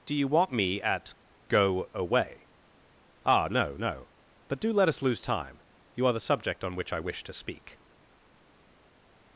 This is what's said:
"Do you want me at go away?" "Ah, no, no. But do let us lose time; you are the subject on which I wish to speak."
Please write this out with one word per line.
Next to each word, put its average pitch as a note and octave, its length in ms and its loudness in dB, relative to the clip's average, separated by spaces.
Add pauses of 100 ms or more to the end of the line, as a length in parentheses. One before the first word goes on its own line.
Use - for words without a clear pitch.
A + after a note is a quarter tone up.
"Do D3+ 100 -4
you C#3 120 2
want D#3 240 2
me G2 300 0
at G2 320 -4 (340)
go F#2+ 460 4
away?" G2 540 -2 (760)
"Ah, G#2 240 4
no, F#2+ 260 0
no. D#2 340 -6 (380)
But C#3 120 -4
do A3+ 140 -2
let G3 160 4
us - 120 -4
lose B2+ 200 0
time; D2 400 -6 (320)
you B2 120 0
are B2 80 4
the A2+ 60 -2
subject A2 440 -2
on F2+ 120 -4
which F2+ 180 -4
I E2+ 60 -2
wish F2 240 -6
to - 100 -12
speak." - 460 -12 (1600)